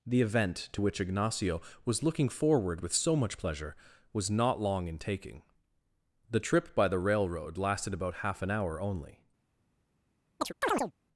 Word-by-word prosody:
The 125 +1 +4
event 110 -6 +1
to - - -4
which 100 0 +1
Ignacio 100 -2 0 0.2
was 120 +3 +1
looking 160 -5 +3
forward 115 - +2
with 85 0 -6
so 165 -1 +5
much 110 -7 0
pleasure 75 -1 -5 0.4
was 105 -1 -1
not 115 +1 +3
long 95 -4 0
in 80 -1 -8
taking. 95 +4 -6 0.9
The 110 -2 +2
trip 170 +9 +2
by 95 - +5
the 95 0 +1
railroad 90 -4 0
lasted 100 +1 -1
about 90 -2 -4
half 100 -1 -3
an 95 - -2
hour 95 -6 -1
only. 100 -7 -6
100 Hz, 150 wpm, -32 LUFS, 90-115 Hz, 0.9 s, so